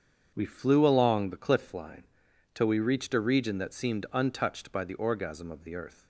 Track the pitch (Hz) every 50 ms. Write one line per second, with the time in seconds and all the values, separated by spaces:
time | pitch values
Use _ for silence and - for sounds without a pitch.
0 | _ _ _ _ _ _ _ 87 80 - - - - 127 139 147 151 147 135 131
1 | 123 120 110 104 101 95 87 - - - 139 117 - - - 90 80 78 76 -
2 | - _ _ _ _ _ _ _ _ _ _ - 120 110 110 107 107 120 135 127
3 | - - - 117 104 120 131 135 123 110 101 95 95 - - - - 123 113 104
4 | 95 - - 127 131 135 - - 127 110 - - - - - 98 92 87 95 -
5 | 110 113 117 98 95 80 78 76 87 82 80 71 82 82 85 90 82 71 - _
6 | _